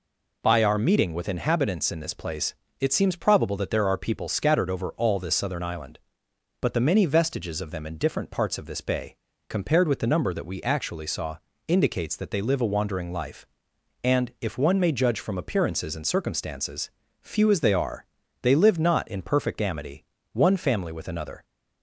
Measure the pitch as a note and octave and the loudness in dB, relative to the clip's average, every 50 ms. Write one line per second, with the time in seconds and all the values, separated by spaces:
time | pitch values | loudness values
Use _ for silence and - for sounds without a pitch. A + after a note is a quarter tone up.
0 | _ _ _ _ _ _ _ _ - A#2 A2+ A#2 A2 G#2 G#2+ G#2 G#2+ D3+ G#3 E3+ | _ _ _ _ _ _ _ _ 2 4 4 6 4 4 2 2 2 2 4 4
1 | G#2+ F2 D#2+ E2 E2+ - F#2 E2+ - C#3+ E3+ E3 C#3+ G#2+ F2+ D#2+ - - F#2 D#2+ | 2 0 0 -4 -2 -2 -4 -2 0 0 0 0 0 -2 -2 -2 -4 -4 -4 -4
2 | D2+ F2 - - - F2+ D#2+ D2+ - - - _ _ _ _ _ C3+ C3+ - - | -6 -8 -10 -8 -6 -6 -4 -4 -6 -6 -8 _ _ _ _ _ -2 -2 2 2
3 | G3 F#3+ E3+ - - G#3+ G#3 F3 A#2+ G2 G2+ F#2 G2+ - - A2 G#2 G2 F#2+ F#2 | 2 2 0 2 2 4 4 4 4 0 0 -2 -2 0 0 0 2 2 0 0
4 | - - A2 - F2+ D#2+ - - - D3 D#3 B2+ F#2 E2 F#2 F2 F#2 E2+ - - | 0 -4 -2 -2 -2 -4 -4 0 2 2 2 2 2 -2 -2 -2 -4 -6 -2 0
5 | A#2 A2+ G2+ F#2+ F2+ E2 - - G#2 F#2 F2+ E2+ F2 F2 F2 E2 C#2 C2 - - | 0 0 0 0 -2 -2 -2 -2 -2 -2 -4 -4 -4 -4 -6 -6 -8 -12 -16 -20
6 | _ _ _ _ _ _ _ _ _ _ _ _ - A#2+ - A#2 A#2+ C#3+ F#3 A3 | _ _ _ _ _ _ _ _ _ _ _ _ -4 0 2 2 2 4 6 4
7 | G3 D3 C#3 D#3+ D#3+ - - G2+ E2+ F2 D#2+ D#2+ F2+ D#2 E2 D#2 D2+ D#2 D#2+ D#2 | 4 6 4 2 2 2 -4 -6 -6 -4 -6 -6 -6 -6 -6 -6 -6 -6 -4 -2
8 | - D#3 - - D2 - - - A2 G2 - - D#2 D2+ D2+ - - - F#2 C#2+ | -2 0 0 -2 -8 -6 -2 -2 -2 -2 -2 -8 -8 -8 -10 -8 -4 -2 -4 -4
9 | C2+ C2+ - _ _ _ _ _ _ _ - G#2 F#2 - D3+ F3 F#3 D#3 C#3 - | -4 -10 -16 _ _ _ _ _ _ _ -6 -6 0 2 2 2 4 2 0 0
10 | - A#2 D3 E3 C3 F#2+ F2 E2+ - E2 F#2+ F#2 - A#2 C#3+ C#3 - - - D#2 | 2 0 2 2 0 0 -2 -4 -6 -6 -8 -4 -2 -2 -2 -2 -2 -6 -8 -8
11 | D#2 D2+ - - E2 D#2+ D#2+ - _ _ _ _ _ - E3+ G3 E3 - - - | -6 -6 -6 -4 -4 -6 -6 -8 _ _ _ _ _ 0 2 2 2 2 0 -2
12 | E2+ D2+ - - F#2 - - G2+ G2 A#2 C#3 B2+ B2 G#2 G2 G#2 G#2 G2 F#2+ F#2 | -4 -4 -4 -8 -6 -4 -4 -2 0 0 0 0 0 0 2 0 0 0 -2 -4
13 | F2 F2 F2 F2 D#2 - - - - _ _ _ _ _ _ _ _ _ _ _ | -4 -4 -4 -4 -6 -6 -10 -16 -20 _ _ _ _ _ _ _ _ _ _ _
14 | - B2+ B2+ B2+ B2 - _ _ - A2 - - C3+ E3+ F#3+ G3 F3+ E3+ C#3+ A#2+ | 0 0 2 2 0 -2 _ _ -8 -6 -2 0 2 2 2 2 2 0 2 2
15 | B2+ B2 A2+ - - - G2 F2+ E2 - - G3 F3+ G#2+ D#2+ - - D#2 D#2 E2 | 2 0 0 -2 -4 -4 -4 -4 -4 -2 0 0 0 0 -2 -4 -6 -6 -8 -6
16 | D#2+ - - G3 - A#2 E2 - - E2 C#2+ C#2 - - C#2+ D2 - - _ _ | -4 -2 -2 0 -2 -2 -4 -4 -6 -6 -6 -6 -8 -8 -8 -10 -10 -10 _ _
17 | _ _ _ _ _ - - - G#3+ G#3+ G#3 E3 - A2 G2 F2+ D#2 A#1+ A#1 - | _ _ _ _ _ -4 2 4 4 4 4 4 4 4 4 4 2 0 -4 -10
18 | - _ _ _ _ _ _ _ - A#2+ C3+ D3+ F#3+ A3 F#3 E3 D#3+ F3 E3 - | -14 _ _ _ _ _ _ _ 2 4 4 6 6 6 4 4 2 2 2 2
19 | - - G2+ G2 - - C#3+ D3 - A2 F#2 - G#2 G2 E2 D2+ D2 C#2+ C#2 - | 0 -2 -6 -8 -2 0 0 2 2 0 -2 0 -2 -2 -2 -4 -6 -8 -12 -14
20 | _ _ _ _ _ _ _ G#2+ C#3 F#3 G3 F3 - C#3 A#2 G2+ F2+ E2 D#2+ D#2+ | _ _ _ _ _ _ _ 2 4 4 4 2 2 0 0 0 -2 -4 -6 -6
21 | - - E2+ E2+ D2+ C#2+ C2 - _ _ _ _ _ _ _ _ | -6 -6 -4 -4 -6 -6 -10 -14 _ _ _ _ _ _ _ _